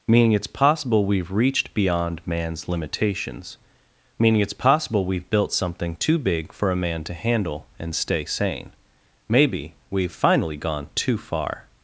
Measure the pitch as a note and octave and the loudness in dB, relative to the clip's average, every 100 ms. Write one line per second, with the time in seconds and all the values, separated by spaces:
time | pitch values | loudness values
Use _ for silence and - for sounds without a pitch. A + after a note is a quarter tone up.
0 | - A#2+ A#2 G#2+ - - C#3+ D#3+ B2+ A2 | 6 6 6 4 0 2 2 2 2 2
1 | G2+ G2+ F2 G2 B2+ C3+ - - F#2+ F2 | 2 0 0 0 0 0 -4 0 2 2
2 | E2+ E2 - E2+ E2 E2 - F2 D2+ - | -2 -4 -4 -4 -4 -6 -4 -4 -4 -2
3 | G#2+ F#2+ - B1 - - _ _ _ _ | -2 -2 -8 -12 -16 -18 _ _ _ _
4 | _ - A2+ A2 G2+ - C3 D3+ - A2 | _ 2 4 4 0 0 2 2 2 0
5 | F#2 F#2 - G#2+ G2+ - F2+ E2+ F2 E2+ | 0 -2 0 0 0 -2 -4 -2 -6 -2
6 | - E3 A2 E2+ D#2+ - G2 F2+ F2 E2 | 0 2 0 -2 -4 -2 0 0 -2 -4
7 | D#2 E2 A2+ A#2 F2 D2+ - - E2+ D#2+ | -6 -4 0 0 0 -6 -10 -10 -8 -6
8 | - E2+ D#2 - G2+ C#2+ - - _ _ | -2 -2 -2 -4 -4 -4 -12 -20 _ _
9 | _ _ - A#2+ D3 F#2 D2 _ _ G2 | _ _ 0 2 2 0 -8 _ _ -2
10 | F2+ - D#3+ F3 E2+ D2+ E2+ D2+ D2 - | -2 0 2 2 0 -2 -4 -4 -6 -4
11 | - A2+ - D#2+ D2 - - _ | -2 -2 -2 -4 -4 -6 -14 _